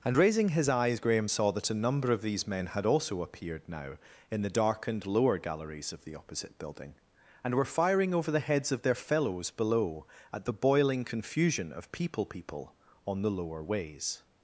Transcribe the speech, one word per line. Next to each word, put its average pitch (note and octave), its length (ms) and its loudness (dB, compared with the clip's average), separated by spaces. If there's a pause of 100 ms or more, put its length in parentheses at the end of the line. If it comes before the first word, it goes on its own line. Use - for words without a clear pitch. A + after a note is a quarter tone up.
And B2+ 140 2
raising G#3 340 6
his D3 200 2
eyes A#2+ 280 2
Graham A2 320 2
saw G#2 280 2
that G2+ 180 -2
a G#2+ 100 0
number B2+ 300 2
of A2 100 2
these G#2 280 -2
men F#2+ 180 -2
had G2 180 -4
also G#2+ 380 2
appeared D#2+ 460 -8
now D2 280 -10 (320)
in G#2+ 140 -2
the G2+ 80 -2
darkened G#2+ 560 0
lower G#2+ 320 2
galleries D#2 540 -8
of - 120 -16
the D#2 120 -12
opposite - 420 -12
building, D2 360 -12 (500)
and B2 100 0
were C3+ 100 4
firing F#3 480 2
over D#3+ 200 0
the D3+ 140 0
heads C#3+ 260 2
of B2 100 -2
their B2+ 140 2
fellows A2 540 -2
below A2 580 0 (240)
at G#2 140 -8
the A2 120 -4
boiling C3+ 460 4
confusion A#2+ 680 0
of D2+ 220 -12
people E3+ 340 -2
people D2 500 -10 (300)
on G2 160 -2
the G#2+ 80 2
lower E2 320 -4
ways. D#2+ 640 -6 (180)